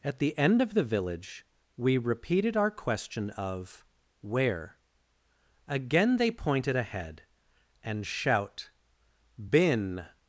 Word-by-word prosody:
At 140 -1 -5
the 150 +2 0
end 180 - +5
of 235 -5 0
the 210 - +4
village 95 - -5 0.3
we 130 +1 +3
repeated 170 - 0
our 210 0 +3
question 110 - -4
of 95 -2 -8 0.4
where. 110 -6 -1 0.9
Again 150 - +3
they 235 -2 +3
pointed 140 - -1
ahead, 95 -10 -5 0.6
and 105 -2 -5
shout, - - -1 0.8
"Bin!" 110 - +3
125 Hz, 110 wpm, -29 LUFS, 100-160 Hz, 0.9 s, end